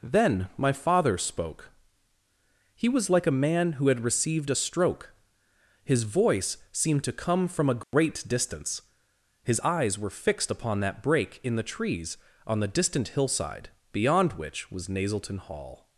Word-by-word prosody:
Then 95 -1 +3
my 140 0 +3
father 170 +7 +3
spoke. - - -5 1.0
He 235 - +1
was 245 -6 +2
like 180 -2 +4
a - - +5
man 165 +5 +2
who 140 -1 0
had 130 -3 +5
received 150 +5 +1
a 135 - +2
stroke. - - 0 0.7
His 125 -4 +2
voice 100 -3 +2
seemed 150 -3 +2
to - - -1
come 180 +1 0
from 160 -5 +1
a 130 - +2
great 145 +7 +1
distance. 120 -11 -2 0.6
His 115 -2 +2
eyes 160 - +1
were 105 -1 -5
fixed 205 - 0
upon 105 -4 -3
that 100 +3 -3
break 155 +4 +1
in 125 -3 -2
the 115 - -1
trees 160 - -4 0.3
on 110 -1 -1
the 105 - 0
distant 175 - +1
hillside 135 -2 -1 0.2
beyond 155 - +4
which 80 -2 -9
was 90 -1 -8
Naselton 100 +1 -3
Hall. - - -14
135 Hz, 160 wpm, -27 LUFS, 105-165 Hz, 1.0 s, a